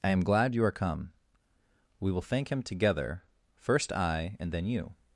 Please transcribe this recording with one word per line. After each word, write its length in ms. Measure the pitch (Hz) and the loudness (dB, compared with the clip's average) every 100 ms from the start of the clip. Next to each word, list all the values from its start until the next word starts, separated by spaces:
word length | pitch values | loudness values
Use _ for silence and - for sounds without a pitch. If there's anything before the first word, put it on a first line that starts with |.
I 60 | 98 | 2
am 140 | 95 | 2
glad 320 | 90 104 127 | 4 2 2
you 80 | 117 | 2
are 80 | 110 | 2
come. 420 | - 92 78 82 _ _ _ _ _ _ _ _ _ | 2 -2 -2 -8 _ _ _ _ _ _ _ _ _
"We 120 | 98 | 0
will 100 | 90 | 0
thank 300 | - 127 139 | 0 -2 -2
Him 120 | 135 | -4
together, 600 | - 90 104 80 62 90 _ _ _ | -4 2 2 2 -2 -6 _ _ _
first 360 | _ - 143 - | _ 0 0 2
I 440 | - 87 80 82 107 | 0 0 0 -4 -4
and 120 | 85 | -4
then 140 | 85 | -2
you." 300 | 92 120 - - _ | -2 -2 -6 -14 _